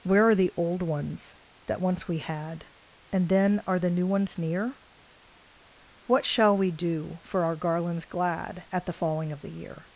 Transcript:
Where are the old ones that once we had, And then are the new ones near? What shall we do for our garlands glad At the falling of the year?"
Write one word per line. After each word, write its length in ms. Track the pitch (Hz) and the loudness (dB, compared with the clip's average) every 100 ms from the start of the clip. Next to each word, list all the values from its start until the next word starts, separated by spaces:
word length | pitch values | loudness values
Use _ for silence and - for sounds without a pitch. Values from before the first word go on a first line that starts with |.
Where 260 | 180 196 226 | 4 6 6
are 60 | |
the 160 | 202 185 - | 6 2 2
old 240 | 170 180 | -2 0
ones 540 | 170 147 147 160 - - - - - | -2 -2 -4 -8 -12 -20 -20 -16 -6
that 120 | - | -2
once 280 | 180 185 - | 0 0 -2
we 100 | 165 | -4
had, 480 | - 156 165 165 - - - - - | -4 -6 -6 -10 -14 -20 -20 -20 -4
And 160 | 190 170 | 0 4
then 320 | 190 202 208 - | 4 4 2 0
are 120 | 185 | 0
the 120 | 175 | 2
new 160 | 175 185 | 2 2
ones 300 | 196 196 - | 0 0 -2
near? 400 | 160 175 233 277 - - - - - - - - - - - - - | -2 -2 -4 -8 -20 -20 -20 -20 -20 -20 -20 -20 -20 -20 -20 -18 0
What 180 | 247 | 2
shall 320 | - - 214 202 | 2 4 4 4
we 140 | 190 | 2
do 480 | 160 175 160 151 165 | 0 -2 -2 -4 -10
for 220 | - 190 | -4 0
our 120 | 165 | 0
garlands 500 | 160 170 170 175 170 | 0 -2 0 -2 -4
glad 580 | - 175 180 170 - 175 - | -6 -2 -2 -2 -8 -10 -6
At 160 | 180 180 | -4 -4
the 60 | |
falling 380 | - 165 156 156 | -2 -2 0 -4
of 100 | 147 | -6
the 100 | - | -10
year?" 340 | 165 170 - - | -10 -12 -14 -18